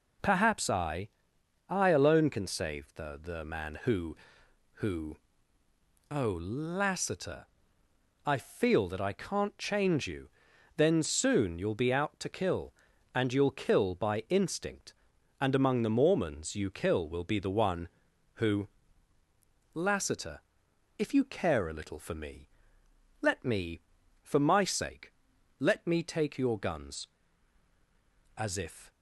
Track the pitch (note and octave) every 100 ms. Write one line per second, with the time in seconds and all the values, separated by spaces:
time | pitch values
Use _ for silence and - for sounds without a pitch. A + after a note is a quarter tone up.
0 | _ _ - F#3 A3 G#3 - G2 E2+ E2
1 | G2+ _ _ _ _ _ - F#3 F#3+ D3+
2 | C#3+ D#3+ D3+ A#2 F#2 - E2+ D2 - -
3 | D#2 C#2+ D#2 E2 D#2 D#2+ D#2 D#2 - G2
4 | E2+ - - - _ _ _ - A2 E2+
5 | D#2 D2+ _ _ _ _ _ _ _ _
6 | _ D3 A#2 F2 F2 B2+ D#3+ F3+ G3+ F#3
7 | - G2+ - - - _ _ _ _ _
8 | _ _ - C#3 - - B3 F3+ F#2 F#2
9 | G2 G2+ - G3+ G3+ - - G#3 F#3+ D#3
10 | G2 C#2+ C2+ _ _ _ _ - D#3 E3
11 | D#3 - C4 A#3 G2 E2+ G#2 G#2+ B2 C3
12 | D3+ _ D3+ - F#3 A#2 C#2 _ _ _
13 | _ B2+ C3 C3 C#3 - - F#3 G2 F2+
14 | G#2+ G#2+ - F#3+ F#3 - D2+ - - _
15 | _ _ _ _ C3+ C3+ C3+ B2 A2+ A2
16 | D#3 F#3+ E2 D2 D#2+ G#2 G2 - F#3 B2+
17 | D#2 E2+ E2+ G#2+ G2 G2+ G#2 F2 E2+ _
18 | _ _ _ - A2 G#2 G2 _ _ _
19 | _ _ _ _ _ _ _ D#3 F#3 G3+
20 | - G#2+ E2 C#2+ _ _ _ _ _ -
21 | G#3+ C#4 C4 - F3+ B2+ E2 D#2 - D#2
22 | - D#2+ D2 C#2 D2 _ _ _ _ _
23 | _ _ D4 - B2+ G#2 E2+ E2 _ _
24 | _ _ - C#3+ D3 G3 F#3 - C#2 -
25 | - _ _ _ _ _ C#3+ - - E3+
26 | - E3 D3 - B2 G#2+ G2+ D#2 C#2 -
27 | - _ _ _ _ _ _ _ _ _
28 | _ _ _ - G#2+ F#2 E2 - - _